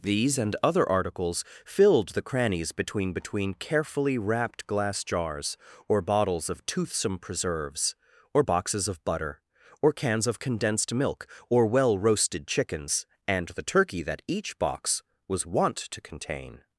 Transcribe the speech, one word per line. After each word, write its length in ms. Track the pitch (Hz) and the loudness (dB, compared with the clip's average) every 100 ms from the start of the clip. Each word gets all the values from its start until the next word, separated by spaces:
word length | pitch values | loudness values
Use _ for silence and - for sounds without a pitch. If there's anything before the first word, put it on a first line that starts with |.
These 380 | 98 104 127 131 | 0 2 2 0
and 160 | 104 - | 0 2
other 240 | 139 175 - | 2 4 2
articles 560 | 95 90 - 87 87 - - | 2 0 -4 -4 -4 -8 -16
filled 460 | - - 208 143 87 | -6 6 8 8 4
the 140 | 101 | -4
crannies 480 | - 127 117 87 78 | -2 0 0 0 -2
between 420 | - 92 107 95 | -4 -4 -2 -2
between 400 | 90 - 107 98 | -4 -4 -4 -4
carefully 640 | 92 - 156 151 - 139 127 | -4 -2 -2 -2 -2 0 0
wrapped 480 | 101 117 117 - | 0 0 -2 -6
glass 380 | - 104 101 98 | -4 0 0 -2
jars 540 | - 92 82 73 71 - - - - | -2 -2 -2 -4 -8 -8 -16 -20 0
or 140 | 104 | 2
bottles 480 | 85 104 98 85 - | 4 2 4 0 -4
of 160 | 85 | -6
toothsome 540 | - - 175 - 110 92 | -4 -4 -2 -2 -2 -4
preserves, 760 | - 87 92 82 73 - - - _ _ _ | -6 -4 -2 -2 -6 -4 -4 -4 _ _ _
or 80 | 143 | 2
boxes 480 | 139 87 - 107 101 | 4 2 0 -4 -4
of 160 | 92 | -4
butter, 380 | - 82 76 73 _ _ - - | -4 -4 -4 -8 _ _ -20 2
or 100 | 151 | 2
cans 360 | - 131 110 113 | 2 0 0 0
of 120 | 110 | -2
condensed 540 | 131 110 107 107 - | -4 0 0 0 -2
milk 340 | 120 127 - - - - | 0 -2 -2 -14 -20 2
or 160 | 123 113 | 4 6
well 320 | 127 131 98 | 4 4 4
roasted 500 | 110 104 - 80 73 | 4 4 2 -2 -4
chickens, 580 | - - 80 73 - - _ - | -2 -2 -4 -4 -4 -4 _ -2
and 220 | 95 85 | -2 -2
the 120 | - | -8
turkey 400 | - 190 190 90 | 0 0 2 -2
that 200 | 76 76 - | -4 -6 -4
each 320 | 196 - - | -6 -6 -2
box 440 | 80 65 - - _ _ - | -2 -2 -4 -4 _ _ -6
was 180 | 95 - | -4 -2
wont 300 | 107 180 - | 0 0 -2
to 240 | - - | -10 -14
contain. 640 | - 76 - 73 64 58 _ | -12 -12 -8 -8 -8 -16 _